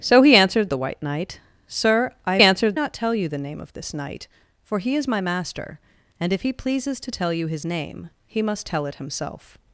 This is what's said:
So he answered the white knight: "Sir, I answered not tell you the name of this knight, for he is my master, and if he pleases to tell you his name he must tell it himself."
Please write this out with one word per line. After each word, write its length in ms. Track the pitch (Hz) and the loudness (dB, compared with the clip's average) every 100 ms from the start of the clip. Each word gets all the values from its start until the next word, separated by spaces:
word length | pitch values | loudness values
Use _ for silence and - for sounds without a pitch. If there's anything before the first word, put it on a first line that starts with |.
So 200 | - 247 | 6 8
he 120 | 277 | 10
answered 360 | 226 190 226 202 | 8 6 2 0
the 80 | 135 | -2
white 220 | 131 - | -4 -6
knight: 360 | 147 147 175 - _ _ _ | -6 -6 -6 -12 _ _ _
"Sir, 440 | - 220 220 254 _ | -2 2 2 0 _
I 140 | - 196 | -2 6
answered 360 | 196 190 220 | 6 6 0
not 200 | 202 294 | 0 -4
tell 220 | - 233 | -4 -2
you 140 | 233 170 | 0 -2
the 80 | 147 | -4
name 240 | 139 156 | -6 -10
of 100 | - | -12
this 220 | - - | -14 -10
knight, 340 | 151 139 - - _ _ _ | -8 -8 -12 -16 _ _ _
for 180 | _ 208 | _ -4
he 180 | 220 285 | 0 0
is 100 | 269 | 0
my 140 | 214 | -2
master, 580 | 185 180 175 - - - _ _ _ _ | -2 -2 -4 -10 -12 -16 _ _ _ _
and 140 | 175 | -2
if 80 | 185 | 0
he 100 | 262 | -2
pleases 480 | 262 262 262 277 262 | -4 -2 -2 -4 -6
to 120 | - | -8
tell 200 | - 175 | -4 -2
you 140 | 165 165 | -2 -2
his 180 | 160 | -4
name 460 | 165 170 107 - 170 _ _ | -4 -4 -6 -10 -16 _ _
he 160 | 220 | -2
must 240 | 214 208 - | -2 -4 -4
tell 220 | 160 143 | -4 -4
it 80 | - | -8
himself." 640 | 143 - 147 - - - _ | -10 -8 -8 -10 -20 -20 _